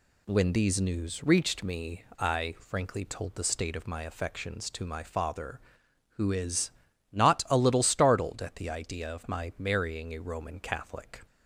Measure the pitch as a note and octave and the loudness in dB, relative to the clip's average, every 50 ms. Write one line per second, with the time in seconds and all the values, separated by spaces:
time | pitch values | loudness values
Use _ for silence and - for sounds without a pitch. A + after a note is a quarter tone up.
0 | _ _ _ _ _ - G2+ G#2 F#2 F2+ F2 A2 G#2+ G2+ F#2 G2 F#2+ F#2 F2 E2+ | _ _ _ _ _ 2 4 4 4 6 4 4 4 4 2 2 2 0 0 -2
1 | E2 E2 - - - C#3+ E3+ F#3 - - - - - F#2 F2 E2 E2 D#2+ E2+ F2+ | -4 -6 -8 -4 4 6 6 6 6 0 -4 -4 -4 -6 -4 -4 -6 -8 -8 -10
2 | - - - - F#2+ E2+ E2 E2 E2 E2+ E2 - - - - F#2+ F#2 - - G#2 | -14 -20 -6 -2 0 0 2 0 0 -4 -6 -8 -10 -6 -4 -4 -4 -4 -6 -8
3 | G2 - - - G2 F#2 - - E2+ - - - F#2+ E2 D#2+ E2 - - E2+ D#2+ | -6 -6 -8 -8 -8 -8 -6 -4 -2 -2 -2 -2 -2 -4 -4 -6 -8 -6 -6 -6
4 | D#2+ E2 - - F#2 E2 - - - F2 E2 F2 - - - - F#2+ F2 D#2+ D#2+ | -8 -10 -6 -6 -6 -6 -6 -8 -10 -8 -8 -8 -10 -10 -6 -6 -6 -6 -6 -8
5 | D#2 - - G2 F2 D#2 - - D2+ C2+ - - - - - _ _ _ _ _ | -10 -4 -2 -2 0 0 -2 -6 -10 -10 -12 -14 -20 -20 -20 _ _ _ _ _
6 | _ _ _ - G#2+ G2 F#2+ F#2 F2+ F2 F2 - - - _ _ _ _ _ _ | _ _ _ -2 0 0 0 0 -2 -2 -2 -2 -4 -4 _ _ _ _ _ _
7 | _ _ - G2+ A2 D3 E3+ - - - C#3 B2+ B2 B2+ A#2+ B2+ B2 - - - | _ _ 2 6 6 6 6 4 2 4 4 6 6 6 6 6 4 4 4 6
8 | D3 C3+ A#2+ G2 F2+ - - - F#2 - - - F#2 E2+ D#2+ E2 E2+ - - E2+ | 6 6 6 4 2 -4 -4 -8 -10 -10 -8 -8 -6 -6 -4 -6 -6 -8 -8 -6
9 | E2 D#2+ E2 E2+ - - F2+ F2 E2+ E2+ - - F#2+ G2 G2+ G2+ F2 E2 D#2+ D#2+ | -6 -6 -6 -8 -6 -6 -6 -4 -4 -6 -8 -4 0 2 2 2 2 0 -4 -6
10 | D#2+ E2 D#2+ D#2+ F2 E2+ E2 D#2+ D#2 D2+ E2 F2+ - - - - - - - - | -8 -8 -8 -8 -6 -6 -6 -6 -8 -10 -12 -10 -6 -4 -4 -6 -6 -10 -12 -12
11 | - - - - - _ _ _ _ | -12 -14 -18 -18 -18 _ _ _ _